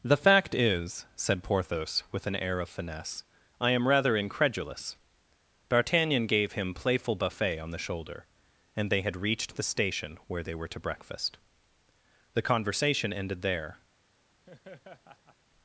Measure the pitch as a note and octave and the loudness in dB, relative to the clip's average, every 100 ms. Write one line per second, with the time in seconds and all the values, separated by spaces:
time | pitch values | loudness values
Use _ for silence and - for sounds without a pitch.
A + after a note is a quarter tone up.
0 | A#2 C#3+ G3 G3 - - A#2 F2 E2+ - | 2 4 8 6 6 2 4 4 -2 -10
1 | - - - F#2+ - G2 F2+ E2 D#2 - | -16 -8 0 0 2 0 2 -4 -2 -6
2 | - G2 G2+ F#2+ F#2 F2+ F2 - E2+ D#2 | -4 -6 -4 -2 -2 -2 -4 -6 -8 -8
3 | - - - _ _ _ B2 B2 B2+ C#3 | -10 -12 -16 _ _ _ 2 2 4 4
4 | C3 G#2+ G2+ - D3 G#2+ D2+ - - - | 4 2 0 2 2 2 -6 -8 -12 -14
5 | _ _ _ _ _ _ _ A#2+ - E3+ | _ _ _ _ _ _ _ 2 4 2
6 | D#3+ C3+ A2 G#2+ G#2 - F#2 F2+ B2+ B2 | 4 2 4 2 2 -2 -4 -2 -2 0
7 | - G2+ F#2 - G2+ D#2+ E2 F2 - E2+ | 0 -2 -2 0 -2 -2 -6 -8 -6 -6
8 | D#2+ - - _ _ _ _ - G#2 G2 | -6 -14 -16 _ _ _ _ -4 0 2
9 | F#2+ F2+ G#2 A2+ - - G#2 - G2 - | 0 -2 -2 -2 -4 -6 -4 0 -2 -2
10 | D#2 D#2+ - F2 E2+ E2 D#2+ E2+ D#2+ D2+ | -8 -14 -8 -6 -6 -8 -8 -6 -6 -8
11 | - - - - _ _ _ _ _ _ | -10 -8 -8 -8 _ _ _ _ _ _
12 | _ _ _ - - A#2 G#2 - D3 C#3 | _ _ _ -4 2 2 2 0 0 0
13 | G#2 G2 F#2+ F#2 G2 F2 D#2 - _ _ | -2 -4 -6 -2 -2 -2 -4 -14 _ _
14 | _ _ _ _ - E3 F#3+ D#3+ F#3+ D3+ | _ _ _ _ -20 -20 -20 -20 -20 -20
15 | - - _ _ _ _ | -20 -20 _ _ _ _